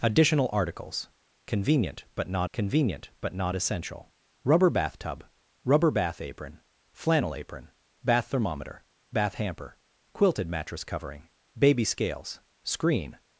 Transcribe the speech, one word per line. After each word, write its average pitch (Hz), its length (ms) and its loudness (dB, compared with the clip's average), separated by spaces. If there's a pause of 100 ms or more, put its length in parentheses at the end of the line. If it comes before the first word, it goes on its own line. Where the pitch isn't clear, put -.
Additional 139 480 4
Articles; 87 580 -4 (360)
Convenient 107 600 0 (100)
but - 120 -4
Not 90 240 0
Convenient 107 680 -2
but 101 120 -4
Not 92 220 -2
Essential. - 560 -4 (340)
Rubber 170 260 6
Bathtub. 78 540 -4 (400)
Rubber 147 280 4
Bath 92 280 0
Apron. 73 420 -10 (300)
Flannel 123 440 0
Apron. 73 320 -12 (360)
Bath 120 220 4
Thermometer. 87 580 -4 (280)
Bath 104 240 0
Hamper. 85 420 -6 (360)
Quilted 107 360 2
Mattress 80 340 -6
Covering. 73 440 -8 (280)
Baby 127 280 4
Scales. 80 560 -4 (240)
Screen. 117 540 -2 (220)